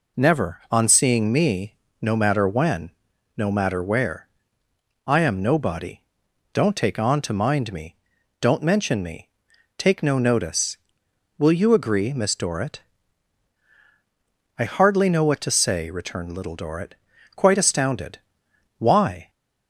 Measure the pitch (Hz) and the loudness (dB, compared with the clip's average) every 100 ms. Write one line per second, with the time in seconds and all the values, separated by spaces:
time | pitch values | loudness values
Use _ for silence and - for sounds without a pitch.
0 | _ - 139 156 87 - _ 113 113 - | _ 0 2 2 -2 -6 _ 0 4 2
1 | 135 120 107 127 165 92 101 _ _ _ | 4 2 2 0 0 -2 -6 _ _ _
2 | 110 110 104 101 98 110 160 85 85 _ | -2 2 2 2 0 0 -2 -2 -8 _
3 | _ _ _ - 104 101 95 92 92 113 | _ _ _ -4 -2 0 0 -2 -2 0
4 | 110 80 - _ _ _ _ _ _ _ | -2 -6 -16 _ _ _ _ _ _ _
5 | - 151 160 95 101 156 107 82 87 - | 0 2 2 0 0 0 -2 -6 -10 -14
6 | _ _ _ _ _ - 185 202 107 - | _ _ _ _ _ 0 0 0 -2 0
7 | 113 147 - 98 117 147 107 85 80 _ | 0 0 -2 -2 0 0 -4 -8 -12 _
8 | _ _ _ _ 120 147 151 208 - 107 | _ _ _ _ 2 2 0 0 0 -4
9 | 87 80 - _ _ _ _ - 190 196 | -4 -10 -18 _ _ _ _ -2 0 0
10 | 147 135 120 117 85 - - - _ _ | 0 2 2 2 -2 -6 -6 -10 _ _
11 | _ _ _ - 151 170 220 220 120 101 | _ _ _ 0 2 4 4 2 2 0
12 | 104 143 104 - 92 82 135 - _ _ | 0 -2 -4 -2 -4 -4 -6 -10 _ _
13 | _ _ _ _ _ _ _ _ _ _ | _ _ _ _ _ _ _ _ _ _
14 | _ _ _ _ _ - 120 - 196 196 | _ _ _ _ _ -6 -6 2 2 4
15 | 190 165 156 139 - - - 87 82 90 | 2 2 2 0 -2 -2 0 -2 -4 -8
16 | - 90 87 87 87 82 82 80 - - | -8 -10 -8 -8 -8 -10 -10 -10 -12 -16
17 | _ _ - - 190 196 - - 135 127 | _ _ -20 2 4 4 2 0 -2 -2
18 | 76 - _ _ _ _ _ _ 113 190 | -8 -14 _ _ _ _ _ _ 4 4
19 | 156 90 - _ _ _ | 2 -4 -18 _ _ _